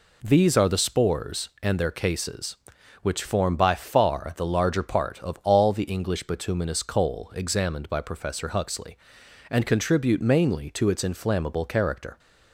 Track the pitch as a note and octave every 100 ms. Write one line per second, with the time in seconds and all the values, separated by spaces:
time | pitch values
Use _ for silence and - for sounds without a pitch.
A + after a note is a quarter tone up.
0 | _ _ - D3 F#3 A2+ G2 F#2 - -
1 | A2+ D#2 - - - _ G2+ F#2+ E2+ -
2 | F#2 E2 - - - - - _ - -
3 | G2+ - - G#2 F#2 E2+ F#2 F2 - C3
4 | G2 C#2+ - E2+ E2+ F2 F2+ E2+ - G2
5 | C#2+ - D2+ E2+ G2+ G2+ G#2+ G#2 - F#2+
6 | F2+ F2 - E2+ - F2+ E2 D#2+ - -
7 | D#2+ A1+ G#1+ - F#2 G2+ F#2 D2 D2+ D2+
8 | - E2 C#2 - D#2 G2+ - - - -
9 | _ - - - - A#2+ A#2 A2 - E3
10 | B2+ G#2+ A2+ D3 E3 D#2 C#2+ - G#2 F#2
11 | F#2+ F2 A2 G2 D#2 D#2+ E2 A2+ F#2 -
12 | - - _ _ _